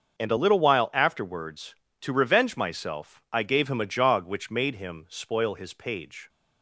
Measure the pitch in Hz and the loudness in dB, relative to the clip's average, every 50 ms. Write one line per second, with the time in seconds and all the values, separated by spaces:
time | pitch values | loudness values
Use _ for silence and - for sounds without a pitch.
0 | _ _ _ _ 113 107 113 113 151 202 214 190 156 143 139 127 113 - - 135 | _ _ _ _ -2 0 0 2 4 4 4 6 6 6 6 6 4 2 2 2
1 | 139 160 - - 110 87 90 85 80 80 76 - - - - _ _ _ _ _ | 2 2 2 -2 -8 -6 -6 -8 -8 -10 -12 -14 -18 -18 -20 _ _ _ _ _
2 | - - 127 135 131 117 170 226 262 240 - - 104 87 80 - - 87 78 76 | -8 -2 2 2 4 6 4 4 4 2 -2 -4 -4 -4 -4 -8 -8 -8 -8 -8
3 | 76 _ - _ _ _ - 117 110 92 131 143 147 131 135 117 107 95 - 123 | -12 _ -20 _ _ _ -2 -2 0 2 0 0 0 0 -2 -4 -4 -4 0 2
4 | 127 131 120 98 85 85 101 98 - - 113 120 131 143 127 98 98 90 85 80 | 4 4 4 2 0 -4 -8 -8 -8 -6 -4 -4 -4 -4 -4 -8 -10 -10 -10 -12
5 | 78 _ - - - _ 113 113 113 107 98 - 95 87 - - - 127 113 90 | -16 _ -16 -16 -8 _ -2 0 0 -2 -2 -6 -12 -14 -14 -12 -8 -8 -8 -8
6 | 76 69 - - - - _ _ _ _ _ _ | -10 -12 -18 -20 -20 -20 _ _ _ _ _ _